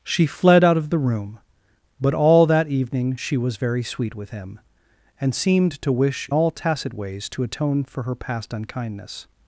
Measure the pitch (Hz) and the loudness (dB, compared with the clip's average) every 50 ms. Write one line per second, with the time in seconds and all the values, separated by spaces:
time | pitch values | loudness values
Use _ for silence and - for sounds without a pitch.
0 | _ - - - 170 143 - - - 180 180 180 180 175 165 160 156 151 170 160 | _ -4 0 0 0 0 0 2 6 6 8 8 6 6 4 2 0 -2 -2 0
1 | 139 127 117 107 101 101 110 - _ _ _ _ _ _ _ _ _ _ _ _ | 0 0 -2 -2 -6 -10 -14 -18 _ _ _ _ _ _ _ _ _ _ _ _
2 | 127 139 139 151 147 156 165 165 165 156 160 160 160 147 139 135 127 113 - 127 | -2 0 2 4 6 6 8 8 6 6 4 2 2 0 -2 -2 -2 -2 -2 -2
3 | 123 131 131 - - - 147 123 120 127 117 - 131 120 120 123 117 - - - | -2 -2 -4 -4 -4 -4 -2 0 0 -2 -2 -2 -4 -2 -2 -2 -4 -6 -6 -6
4 | 123 107 - 107 101 - 110 104 95 98 101 - _ _ _ _ _ _ _ _ | -6 -6 -6 -10 -12 -10 -12 -12 -12 -12 -16 -18 _ _ _ _ _ _ _ _
5 | _ _ _ _ 139 135 127 - - 190 185 185 185 175 147 - - 147 127 120 | _ _ _ _ -2 -2 -2 0 2 2 4 4 4 2 0 -2 -2 -2 2 2
6 | 135 139 135 - - - 139 151 165 165 - - - 170 156 - - 131 107 104 | 2 0 0 -4 -6 -2 0 0 0 0 -2 -2 -2 -2 -2 -2 -4 -8 -8 -8
7 | 101 98 95 101 - - - - 127 - - - 151 147 143 143 139 _ - 135 | -8 -8 -8 -10 -10 -10 -6 -6 -6 -6 -4 -4 -2 0 0 -2 -2 _ -8 -8
8 | 117 127 127 - - - 120 113 110 _ - 107 107 - - 127 120 113 104 101 | -6 -6 -6 -6 -6 -6 -6 -6 -6 _ -8 -8 -8 -8 -8 -8 -8 -8 -8 -10
9 | 98 - - - - _ _ _ _ | -12 -14 -16 -18 -18 _ _ _ _